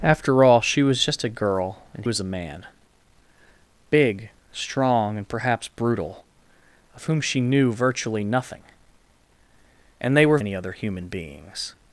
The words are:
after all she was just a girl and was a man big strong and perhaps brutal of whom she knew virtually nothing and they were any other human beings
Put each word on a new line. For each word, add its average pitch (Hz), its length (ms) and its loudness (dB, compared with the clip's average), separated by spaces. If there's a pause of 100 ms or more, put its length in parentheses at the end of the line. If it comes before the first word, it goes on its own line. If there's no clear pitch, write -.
after 139 400 4
all 123 180 8
she - 220 0
was 135 200 2
just - 200 -4
a 120 60 -4
girl 98 480 -2 (180)
and 110 100 -14
was 117 160 -2
a 98 60 -6
man 90 400 -8 (1300)
big 113 380 2 (240)
strong 117 640 0
and 98 120 -10
perhaps 117 480 -2
brutal 107 460 -2 (760)
of - 80 -20
whom 156 160 0
she 131 200 -2
knew 127 320 4
virtually 110 520 -2
nothing 123 340 -4 (1400)
and 135 160 2
they 151 100 6
were 151 120 4
any 104 180 -4
other 92 180 -8
human 92 340 -6
beings 80 680 -12 (200)